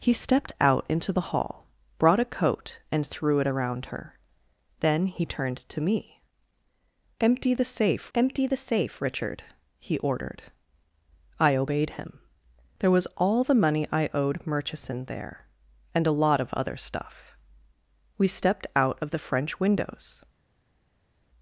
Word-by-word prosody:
"He 240 - +4
stepped 260 +3 +2
out 135 -2 +5
into 165 +4 +1
the 180 -2 -1
hall, - - -4 0.3
brought 165 +6 +7
a 240 - +3
coat 460 - -2
and 155 -1 0
threw 150 0 0
it 140 - +2
around 130 -2 -2
her. - - -11 0.6
Then 155 +3 +3
he 180 -3 -3
turned 130 -3 -3
to - - -8
me. 195 +9 -2 1.0
"'Empty 250 +3 +4
the 250 0 +1
safe 220 -5 0
empty 265 +2 +2
the 270 0 -1
safe, 235 -7 -2
Richard,' - - -4 0.3
he - - -3
ordered. - - -4 1.0
"I 150 -3 +5
obeyed 145 +3 0
him. - - -12 0.6
There 190 - +3
was 180 -1 +5
all 210 +8 +3
the 280 - +3
money 155 - +4
I 155 -1 +2
owed 140 +4 -1
Murchison 145 -4 -3
there, - - -11 0.4
and 165 -1 +3
a - - +4
lot 150 -2 +4
of 130 - -3
other - - -4
stuff. - - -9 0.8
We 195 - +4
stepped 190 +1 +1
out 135 -1 +3
of 150 - -4
the 160 - -3
French 140 +6 -2
windows. 200 +2 -1
160 Hz, 150 wpm, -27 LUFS, 145-210 Hz, 1.0 s, brought